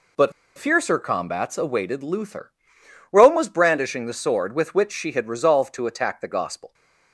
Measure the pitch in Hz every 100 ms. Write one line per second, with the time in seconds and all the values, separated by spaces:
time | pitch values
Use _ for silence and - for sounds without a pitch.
0 | _ - 143 - _ - 277 330 - 156
1 | - 98 87 87 117 - 160 120 95 135
2 | 139 202 214 - - _ _ _ _ -
3 | _ 190 254 330 233 165 170 151 131 131
4 | 117 117 156 107 92 139 156 185 208 -
5 | 160 135 110 117 160 143 131 - 117 -
6 | 113 - 90 95 80 - - _ _ _
7 | _